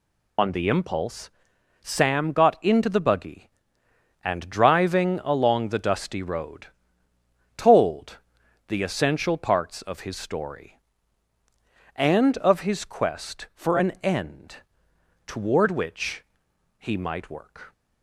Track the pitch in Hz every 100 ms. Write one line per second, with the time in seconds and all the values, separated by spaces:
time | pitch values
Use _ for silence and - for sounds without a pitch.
0 | _ _ _ - 101 90 90 151 185 82
1 | 104 - - _ _ _ _ _ - -
2 | 135 139 156 156 160 - 190 226 214 196
3 | 143 98 80 - _ _ _ _ _ _
4 | _ _ 92 87 87 98 120 165 180 180
5 | 180 185 - 143 123 117 110 110 101 95
6 | - 98 90 85 76 71 - _ _ _
7 | _ _ _ _ _ - 233 208 95 73
8 | - - _ _ _ _ - 107 98 -
9 | 139 151 - 165 - 95 82 - - 90
10 | 95 - - 82 73 69 - _ _ _
11 | _ _ _ _ _ _ _ _ _ -
12 | 139 190 269 254 180 190 185 202 - -
13 | 92 76 - - - _ 165 170 175 -
14 | 190 156 78 69 - - _ _ _ _
15 | _ _ - 117 104 143 208 156 82 -
16 | - - _ _ _ _ _ _ - 101
17 | 87 85 - 76 - - - _ _ _